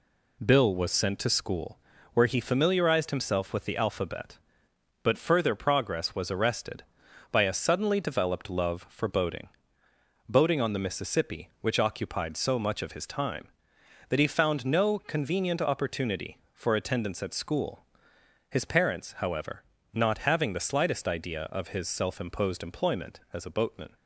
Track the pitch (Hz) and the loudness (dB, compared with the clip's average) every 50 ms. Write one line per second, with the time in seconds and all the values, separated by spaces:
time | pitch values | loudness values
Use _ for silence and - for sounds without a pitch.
0 | _ _ _ _ _ _ _ _ 110 104 127 139 131 107 92 90 90 87 - - | _ _ _ _ _ _ _ _ 4 6 8 8 8 6 4 2 0 0 2 0
1 | - 98 98 - - 123 - - - - 95 85 76 - - _ _ _ - - | 0 0 0 0 -2 -2 -2 -2 -2 -2 -4 -4 -4 -8 -12 _ _ _ -20 -20
2 | - - _ 120 120 113 - 123 - - 127 131 147 180 185 180 175 165 160 160 | -20 0 _ 4 4 6 4 -2 0 0 2 2 4 2 2 2 4 4 2 2
3 | 151 - 143 135 - - 104 95 95 - - 101 - - 90 - 113 104 - - | 0 -2 -4 -4 0 0 0 0 0 0 -4 -4 -2 -2 -2 0 0 -2 0 -2
4 | 98 82 - - - - - - _ _ _ _ _ _ _ _ _ _ _ _ | -4 -4 -4 -10 -10 -12 -16 -20 _ _ _ _ _ _ _ _ _ _ _ _
5 | _ 117 113 - - - 165 180 165 135 107 - - 147 143 139 117 - 87 82 | _ 0 0 0 2 2 2 4 4 2 0 2 2 2 2 2 0 -2 -4 -4
6 | 85 - - 101 90 - 98 92 107 120 113 - - - - - - _ _ _ | -4 -4 -4 -4 -2 -2 0 2 2 2 0 -2 -8 -10 -12 -12 -16 _ _ _
7 | _ - - - - _ - 113 104 95 92 - - - 170 185 214 104 101 101 | _ -20 -20 -20 -10 _ 2 2 4 4 0 0 0 0 2 2 2 0 0 0
8 | - - - - 92 90 90 90 - - 92 90 87 87 85 87 - - - - | -2 -2 0 0 0 0 0 -4 -4 -4 -2 0 0 0 -2 -4 -8 -18 -6 -4
9 | - 101 - 98 90 85 85 - - - _ _ _ _ _ _ _ _ _ _ | -4 0 0 0 0 0 -4 -8 -12 -16 _ _ _ _ _ _ _ _ _ _
10 | _ _ _ _ _ - 107 131 156 165 170 143 120 110 104 98 98 92 - - | _ _ _ _ _ 4 4 4 6 6 2 2 0 0 0 0 -2 -2 -4 -6
11 | 95 - - 160 151 - - - - _ _ _ - 110 - - 110 107 - - | -8 -2 0 0 0 0 -6 -12 -12 _ _ _ -2 0 2 2 0 0 0 -4
12 | 110 - - 101 85 82 80 - - 135 131 120 104 104 104 - - 80 - - | -8 -4 -2 -4 -4 -4 -4 -4 -2 0 0 0 0 -2 -2 -2 -6 -8 -8 -12
13 | - - - - 143 123 80 - - - _ _ _ _ _ _ _ _ - - | -12 -8 -6 -4 -4 -4 -4 -8 -12 -14 _ _ _ _ _ _ _ _ -20 -20
14 | - _ 127 135 147 147 - - 160 156 151 143 120 131 143 175 202 214 214 202 | -4 _ 2 2 2 2 4 2 2 4 2 0 0 0 2 2 2 2 0 -2
15 | - - - 151 139 123 170 190 185 180 170 - 165 143 139 - 143 127 - - | -4 -4 -4 -4 -2 -2 -2 -2 0 -2 -2 0 0 -2 0 0 -2 -4 -2 -2
16 | 131 113 98 85 85 80 - _ _ _ _ _ - 120 110 107 - - 135 120 | -2 -2 -2 -4 -6 -10 -12 _ _ _ _ _ 0 2 2 2 2 0 -2 0
17 | 107 101 90 - 104 90 - - - - 151 143 104 - - - _ _ _ _ | 0 -4 -6 -6 -8 -6 -6 -8 -4 -2 -2 -2 -2 -4 -6 -12 _ _ _ _
18 | _ _ _ _ _ _ _ _ _ _ - 127 - _ - 165 185 143 92 82 | _ _ _ _ _ _ _ _ _ _ -4 -4 -2 _ 0 2 2 2 -2 -4
19 | - - - - 104 92 85 76 - - - - _ _ _ _ _ _ - 113 | -10 -14 -8 -4 -2 -2 -2 -2 -4 -6 -12 -12 _ _ _ _ _ _ 0 2
20 | 117 110 107 - - 147 160 160 160 113 90 87 - - - 139 160 175 135 - | 2 2 2 0 2 0 2 2 0 -2 -2 -4 -4 -2 0 0 0 0 -2 -2
21 | - 95 87 85 80 87 80 78 78 - - 98 92 - - 98 82 - - - | -2 -2 -2 -2 -4 -6 -6 -6 -6 -4 -6 -6 -6 -4 -6 -6 -4 -4 -4 -2
22 | 101 92 - - 87 87 - - 104 95 90 - - 85 - - 175 180 131 92 | -2 -2 -2 -6 -10 -8 -2 -2 -2 -2 -2 -4 -8 -10 -6 -2 -2 -2 0 -2
23 | 71 60 - - - _ - 87 - 90 - 104 113 - _ - 82 - _ _ | -6 -10 -14 -20 -18 _ -10 -10 -10 -4 -2 -2 -2 -2 _ -12 -16 -16 _ _
24 | _ | _